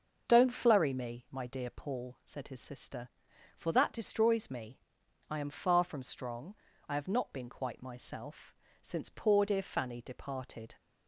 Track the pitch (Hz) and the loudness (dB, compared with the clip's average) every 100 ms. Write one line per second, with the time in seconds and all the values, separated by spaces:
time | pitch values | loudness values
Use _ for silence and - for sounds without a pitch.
0 | _ _ - 233 254 - 240 208 151 131 | _ _ 6 6 6 4 4 6 4 0
1 | 120 120 _ 131 123 131 123 - 147 127 | -4 -6 _ -8 -6 -4 -6 -6 -6 -6
2 | 123 - - 147 - 127 - 139 - 127 | -6 -12 -10 -8 -6 -4 -2 0 -2 -4
3 | 123 _ _ _ - - 165 190 277 - | -10 _ _ _ -20 -6 0 2 2 0
4 | 208 - 226 226 - 127 110 131 _ _ | -2 4 4 4 0 -4 -8 -14 _ _
5 | _ _ _ 151 147 - 185 175 175 143 | _ _ _ -4 -4 -2 4 4 4 -2
6 | 123 - 123 120 156 214 _ _ - 147 | -4 -4 -4 -6 -10 -16 _ _ -6 -4
7 | 147 220 - 139 120 - 127 - 127 123 | 0 -2 -2 -8 -10 -6 -6 -6 -10 -4
8 | - 127 127 - - _ _ _ - 170 | -2 -2 -8 -12 -20 _ _ _ -4 -4
9 | - - 220 202 202 196 - 165 127 120 | -4 0 4 6 4 0 0 -4 -4 -6
10 | - - - 135 123 - 113 - _ _ | -10 -10 -6 -6 -6 -12 -12 -16 _ _